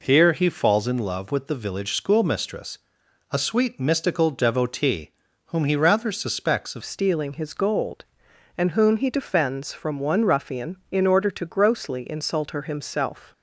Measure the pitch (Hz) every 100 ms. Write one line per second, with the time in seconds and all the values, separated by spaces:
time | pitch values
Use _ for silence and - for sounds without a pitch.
0 | - 143 170 151 175 - 113 104 107 123
1 | 101 92 98 139 135 135 104 92 98 -
2 | - 214 185 107 - - - - _ _
3 | _ _ _ 135 - 226 254 - 135 160
4 | 185 - 160 131 120 123 123 - 143 90
5 | 76 _ _ _ _ 165 143 147 160 220
6 | 226 - 117 - - 120 - 120 - -
7 | 196 165 143 139 156 - 196 208 101 -
8 | - _ _ _ _ - 175 156 214 214
9 | 262 277 - 175 135 135 139 - 156 143
10 | 139 185 220 139 - 127 131 185 _ 190
11 | 185 185 196 - 165 - 208 240 - 127
12 | 123 156 - 160 151 147 147 147 - 151
13 | 135 - - _